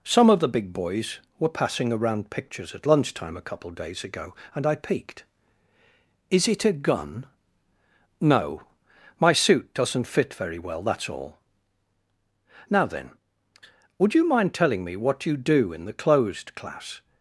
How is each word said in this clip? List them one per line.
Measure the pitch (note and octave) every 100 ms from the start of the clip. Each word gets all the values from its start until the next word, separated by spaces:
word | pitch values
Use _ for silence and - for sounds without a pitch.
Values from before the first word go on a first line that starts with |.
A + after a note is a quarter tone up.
Some | - - A3+
of | G3
the | D3+
big | A#2+ F#2+
boys | F#2 F2 G2+ A2 - _ _
were | D#3+
passing | - C3 - B2
around | A2 A2+ G#2+ G2+
pictures | - - - F2
at | -
lunchtime | C#3+ D3+ B2 - E2 E2+
a |
couple | - - F2+
days | F2 E2 F#2
ago | F#2+ E2+ E2 - -
and | D3+
I | D3
peeked. | D3+ - G3+ - - _ _ _ _ _ _ _ _ _ _ _
Is | F#3 A#3
it | G#3
a | A3
gun?" | D#3 C#3+ A2 D2 G2 - _ _ _ _ _ _ _ _ _
"No. | D#3 B2+ D2+ D#2 - _ _ _ - _
My | E3+
suit | E3 - D3 -
doesn't | - B2 C3
fit | A#2+ - B2
very | - F2+ E2+
well, | F2 E2
that's | G#2 F#2 -
all. | C2+ C2+ _ _ _ _ _ _ _ _ _ _ _ _ - -
Now | G3+
then. | B2 D2+ B1+ _ _ _ _ _ - _ _ _
Would | G3+
you | D#4+ E4
mind | B3 F#3+
telling | - E3 G2
me | F2 F#2
what | B2 C3
you | F3
do | D3 B2+ D3+ G2
in | D#2+ F2+
the | -
closed | - D3 G#2+ F2 -
class?" | - F2+ - - - _ _